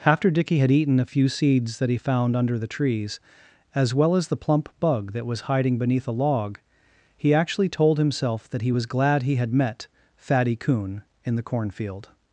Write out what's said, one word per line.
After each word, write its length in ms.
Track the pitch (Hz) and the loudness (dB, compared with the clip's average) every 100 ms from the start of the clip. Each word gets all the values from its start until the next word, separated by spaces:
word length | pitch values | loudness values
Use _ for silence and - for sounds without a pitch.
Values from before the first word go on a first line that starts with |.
After 280 | 156 156 196 | 2 2 2
Dickie 280 | 160 160 160 | 0 0 2
had 120 | 131 | 4
eaten 280 | 139 147 131 | 4 4 0
a 60 | |
few 240 | 123 139 135 | 2 0 0
seeds 500 | - 147 131 117 110 | 2 2 2 0 -4
that 120 | 127 | -2
he 80 | 120 | -2
found 360 | 139 127 123 123 | 0 0 0 0
under 220 | 120 117 | 0 -2
the 80 | 110 | -6
trees, 540 | - 143 110 104 - _ - - _ _ | -4 -2 -2 -6 -12 _ -20 -20 _ _
as 200 | 143 127 | -2 0
well 220 | 131 160 180 | 2 2 2
as 120 | 165 | 0
the 80 | 135 | -4
plump 340 | - 151 - _ | 0 0 -2 _
bug 320 | 165 123 101 | 0 0 -4
that 140 | 110 120 | -8 -6
was 160 | 117 | -6
hiding 360 | - 135 131 120 | -2 0 0 0
beneath 300 | 123 127 123 | 0 0 -2
a 40 | |
log, 460 | 117 147 131 104 104 _ _ _ _ _ _ | -2 0 0 -4 -10 _ _ _ _ _ _
he 160 | 147 | 2
actually 340 | 147 165 - 196 | 2 0 -2 -2
told 300 | - 156 151 | 2 2 4
himself 520 | 151 131 127 113 - | 0 0 -4 -4 -6
that 120 | 110 | -4
he 100 | 123 | 0
was 160 | 123 117 | -2 -2
glad 360 | 127 139 147 | 0 2 2
he 120 | 131 | 0
had 180 | 135 120 | -2 0
met 360 | 131 127 107 - _ _ | 0 0 -4 -18 _ _
Fatty 400 | _ - 135 123 | _ 0 2 2
Coon 480 | 117 - 120 98 101 - _ | -2 -2 -2 -2 -10 -14 _
in 100 | - | -4
the 80 | 117 | -4
cornfield. 680 | - 120 107 - 104 95 - _ _ | -2 -4 -4 -6 -8 -8 -16 _ _